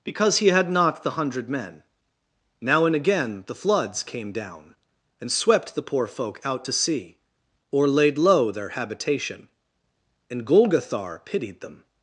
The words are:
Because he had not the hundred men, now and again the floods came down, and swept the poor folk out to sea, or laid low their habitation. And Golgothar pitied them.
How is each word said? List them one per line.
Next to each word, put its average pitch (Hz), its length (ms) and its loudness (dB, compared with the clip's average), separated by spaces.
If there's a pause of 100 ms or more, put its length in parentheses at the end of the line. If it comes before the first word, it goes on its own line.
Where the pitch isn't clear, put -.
Because 208 360 0
he 214 80 4
had 185 220 4
not 175 340 2
the 147 80 -2
hundred 127 380 -4
men, 95 340 -10 (760)
now 151 260 2
and 165 100 2
again 139 520 0
the 127 80 -8
floods 160 480 -2
came 107 280 -10
down, 90 440 -12 (440)
and 120 120 -8
swept - 440 2
the 151 60 -4
poor 131 260 -2
folk 110 360 -8
out 131 220 -4
to 123 80 -6
sea, 120 440 -4 (540)
or 143 160 4
laid 143 300 4
low 151 340 4
their 101 180 -8
habitation. 117 800 -6 (800)
And 123 140 -8
Golgothar 127 800 2
pitied 117 360 -6
them. - 220 -16 (200)